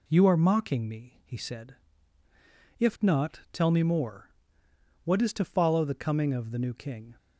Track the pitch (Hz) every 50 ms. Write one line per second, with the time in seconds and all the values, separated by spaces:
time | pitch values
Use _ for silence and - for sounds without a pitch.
0 | _ _ 151 175 190 190 180 160 165 180 202 220 214 - 139 120 113 110 110 110
1 | 120 127 _ _ _ _ 127 - - - 120 113 113 127 131 _ _ _ _ _
2 | _ _ _ _ _ _ _ _ _ _ _ _ _ _ _ _ 226 233 - -
3 | - 202 165 135 143 160 - - - _ - - 170 165 170 165 165 165 170 165
4 | 131 110 101 98 - _ _ _ _ _ _ _ _ _ _ _ _ _ _ _
5 | _ 160 180 190 240 214 - - 185 - _ 185 170 160 160 165 156 139 135 _
6 | - 156 147 151 151 143 131 123 117 113 117 120 123 123 117 - - 147 123 110
7 | 110 117 120 _ _ _ _